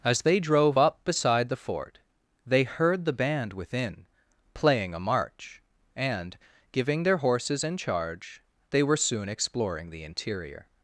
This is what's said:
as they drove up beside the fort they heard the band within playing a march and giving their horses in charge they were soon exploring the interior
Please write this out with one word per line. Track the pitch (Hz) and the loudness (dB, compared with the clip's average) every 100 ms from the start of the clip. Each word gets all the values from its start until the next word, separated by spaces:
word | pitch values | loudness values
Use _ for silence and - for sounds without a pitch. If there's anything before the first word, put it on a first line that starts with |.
as | 123 123 | 2 2
they | 156 196 | 2 2
drove | 156 151 151 135 | 4 4 6 6
up | 151 - | 4 2
beside | - 165 127 117 123 | -4 0 2 2 0
the | 131 | -4
fort | - 85 - _ _ _ _ _ 123 | -6 -6 -8 _ _ _ _ _ 0
they | 131 | 2
heard | 131 - 165 185 | 2 2 0 2
the | 165 | -2
band | 127 131 151 110 | -2 -2 -2 -4
within | 95 90 123 120 82 - _ _ _ _ | -8 -6 -4 -4 -8 -20 _ _ _ _
playing | - 156 127 95 | 2 2 4 -2
a | 82 | -4
march | 95 123 - - - - _ _ _ | -2 0 -2 -10 -20 -20 _ _ _
and | - 135 104 87 - _ _ _ | -8 -4 -4 -8 -14 _ _ _
giving | 127 127 151 | -2 0 0
their | 175 185 | 2 2
horses | 131 123 - 143 | 2 0 -2 -4
in | 160 180 | -4 -4
charge | - 90 82 85 - - _ _ _ | -2 -2 -2 -8 -14 -20 _ _ _
they | 139 | 2
were | 143 151 | 2 2
soon | - 113 101 | 0 -2 -4
exploring | 107 - 123 104 80 85 | -6 -4 -2 -2 -4 -8
the | 80 | -12
interior | 78 82 - 98 78 - - _ | -10 -8 -6 -6 -8 -14 -18 _